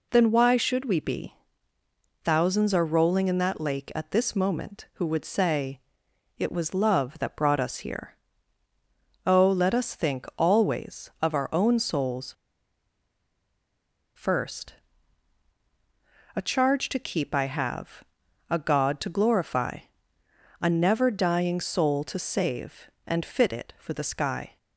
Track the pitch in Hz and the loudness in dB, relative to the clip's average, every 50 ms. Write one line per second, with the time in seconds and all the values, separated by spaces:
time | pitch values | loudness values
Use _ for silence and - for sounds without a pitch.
0 | _ _ - 240 233 220 214 233 240 240 247 240 - - 254 254 269 254 190 151 | _ _ 4 4 4 6 4 4 4 4 4 2 0 0 -2 -2 0 0 -2 0
1 | - - 123 73 - - _ _ _ _ _ _ _ _ _ _ _ _ _ _ | 0 -2 -4 -4 -8 -12 _ _ _ _ _ _ _ _ _ _ _ _ _ _
2 | _ _ _ _ _ 175 156 156 170 185 185 208 214 208 196 175 170 156 160 160 | _ _ _ _ _ 0 2 2 2 2 2 2 2 2 2 2 2 2 4 4
3 | 165 170 180 190 190 190 180 180 180 185 190 - 156 151 139 139 - - - 160 | 4 4 4 2 2 2 2 2 0 0 -2 -2 -4 -4 -4 -4 -6 -6 -8 -8
4 | 156 _ - 214 247 - - 196 185 196 180 135 - - 202 - - _ _ _ | -6 _ -2 0 0 0 -2 0 0 0 0 -4 -6 -8 -12 -18 -20 _ _ _
5 | 175 156 160 156 - - - - 185 170 156 147 139 135 135 _ _ _ _ _ | -4 -2 -2 -4 -4 -4 -2 0 0 2 0 -2 -2 -6 -10 _ _ _ _ _
6 | _ _ _ _ _ _ _ _ - - - 175 160 165 - 185 208 220 196 151 | _ _ _ _ _ _ _ _ -6 -4 -2 -4 -4 -4 -2 0 2 2 2 2
7 | 131 127 - - 123 117 _ - 156 147 147 139 127 123 - - - - - - | 0 -2 -6 -6 -8 -8 _ 0 0 2 2 0 -2 -4 -6 -10 -10 -8 -8 -8
8 | - - _ _ _ _ _ _ _ _ _ _ _ _ _ _ _ _ _ _ | -10 -14 _ _ _ _ _ _ _ _ _ _ _ _ _ _ _ _ _ _
9 | _ _ _ _ _ 185 185 185 185 190 196 180 180 185 220 247 247 - - _ | _ _ _ _ _ 4 6 6 6 6 4 2 2 2 2 0 -2 -4 -6 _
10 | - 147 135 247 - - _ - 165 175 196 226 214 156 120 - - - - - | -2 -2 -2 -4 -8 -12 _ 0 2 4 4 4 4 2 0 -2 -4 -10 -14 -18
11 | - - _ _ - 160 160 143 135 - - 170 202 233 240 233 - - - 143 | -20 -20 _ _ -4 -2 0 -2 -2 0 0 2 2 2 2 0 0 -2 -2 -2
12 | 135 127 123 127 131 - - _ _ _ _ _ _ _ _ _ _ _ _ _ | -2 -2 -4 -6 -10 -12 -18 _ _ _ _ _ _ _ _ _ _ _ _ _
13 | _ _ _ _ _ _ _ _ _ _ _ _ _ _ _ _ _ _ _ _ | _ _ _ _ _ _ _ _ _ _ _ _ _ _ _ _ _ _ _ _
14 | _ _ _ _ - - 180 139 110 - - - - - - _ _ _ _ _ | _ _ _ _ -2 0 0 0 -2 -6 -10 -14 -16 -16 -20 _ _ _ _ _
15 | _ _ _ _ _ _ _ _ _ _ _ _ _ _ _ _ _ _ _ _ | _ _ _ _ _ _ _ _ _ _ _ _ _ _ _ _ _ _ _ _
16 | _ _ _ _ _ _ - 190 - - - 262 254 262 277 269 - - - 254 | _ _ _ _ _ _ -10 -8 -6 -2 0 2 4 4 2 0 -2 -4 -6 -6
17 | - - - 170 143 - - 143 135 135 135 156 135 123 - - - - - - | -6 -4 -4 -4 -2 -2 -2 -2 -2 -2 -2 -4 -4 -4 -4 -8 -10 -12 -18 -20
18 | - _ _ _ _ _ _ _ _ _ 165 165 143 - 147 143 135 135 147 - | -20 _ _ _ _ _ _ _ _ _ -4 -4 0 2 2 2 2 0 0 -4
19 | - 185 170 196 208 233 233 196 160 - - 127 123 - - - - _ _ _ | -6 -6 -2 0 2 2 2 2 0 0 -2 -2 -2 -2 -8 -12 -16 _ _ _
20 | _ _ _ _ _ _ _ _ _ _ - _ - 170 170 165 170 185 220 226 | _ _ _ _ _ _ _ _ _ _ -8 _ 0 2 2 4 4 2 4 4
21 | 254 254 214 185 185 175 175 175 175 175 175 180 - - - 190 160 147 143 143 | 2 0 2 0 0 2 2 2 0 0 -2 -2 -4 -2 0 2 2 2 2 0
22 | 147 - - 180 - - - - 180 151 123 123 - - - - - - _ _ | -4 -6 -8 -8 -8 -4 -4 -2 -2 -2 -2 -4 -8 -12 -14 -20 -20 -20 _ _
23 | _ - 170 170 165 - - - 240 - - 117 107 - - _ - - 151 - | _ -4 -4 -4 -4 -4 2 2 2 2 2 -8 -10 -14 -18 _ -10 -8 -6 -6
24 | 143 - - - 151 135 131 127 123 - _ _ _ _ _ | -6 -8 -4 -4 -2 -2 -2 -4 -8 -12 _ _ _ _ _